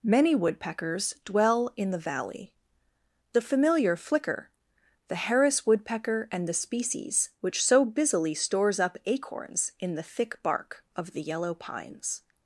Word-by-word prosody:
Many 265 +9 +5
woodpeckers 170 - -1
dwell 225 +4 +3
in 200 -3 -2
the 180 - -3
Valley; 160 - -7 0.8
the 235 - +5
familiar 275 - +3
flicker, 300 - -2 0.6
the - - -4
Harris 275 +3 +3
woodpecker 225 0 +1
and 180 -1 -3
the 170 - -3
species 245 - 0
which - - 0
so 260 +2 +7
busily 220 - +1
stores 200 +5 +1
up 180 0 0
acorns 235 +6 -2
in 185 -3 -4
the 160 - -5
thick 235 +8 -5
bark - - -3
of 180 0 -7
the - - -7
yellow 165 +3 -4
pines. 165 - -7
220 Hz, 140 wpm, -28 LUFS, 175-245 Hz, 0.8 s, so